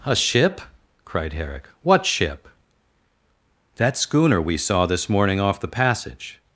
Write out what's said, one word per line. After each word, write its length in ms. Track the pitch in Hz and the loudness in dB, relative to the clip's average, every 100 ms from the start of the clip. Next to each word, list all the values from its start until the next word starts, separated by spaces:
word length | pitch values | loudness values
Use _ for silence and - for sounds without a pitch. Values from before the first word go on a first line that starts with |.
'A 120 | - | -2
ship?' 460 | - - 120 175 - - _ _ _ | -2 2 2 2 0 -18 _ _ _
cried 280 | - 90 80 | -6 -6 -4
Herrick. 360 | 76 73 69 - _ | -6 -8 -10 -16 _
'What 240 | 160 190 - | 2 2 2
ship?' 420 | - 80 - - _ _ _ _ _ _ _ _ _ _ _ _ | -2 -2 -4 -18 _ _ _ _ _ _ _ _ _ _ _ _
'That 200 | - 120 | -2 -2
schooner 460 | - - 147 160 98 | 0 -2 2 4 2
we 160 | 80 80 | 0 -4
saw 300 | - 95 90 | 0 0 2
this 200 | 90 - | 0 0
morning 320 | 101 101 98 | 2 2 2
off 220 | 98 95 | 0 -2
the 60 | - | -6
passage.' 760 | 120 127 117 - - - - _ | 0 0 0 -6 -16 -18 -20 _